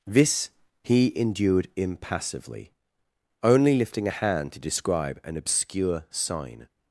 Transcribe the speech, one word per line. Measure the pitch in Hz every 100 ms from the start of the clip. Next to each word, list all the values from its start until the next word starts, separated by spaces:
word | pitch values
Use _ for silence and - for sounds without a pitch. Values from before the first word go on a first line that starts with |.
| -
This | 110 147 - - _ _ _
he | - 123 127
endured | - 113 98 101 92 90
impassively, | - 92 87 - 90 - 65 62 53 - _ _ _ _ _ _ _
only | 110 131 143
lifting | 135 110 -
a | 101
hand | - 107 85 71
to | -
describe | 76 - - 85 71 64
an | 80
obscure | 78 - - - 95 92 82 -
sign. | - - 82 67 57 62 _ _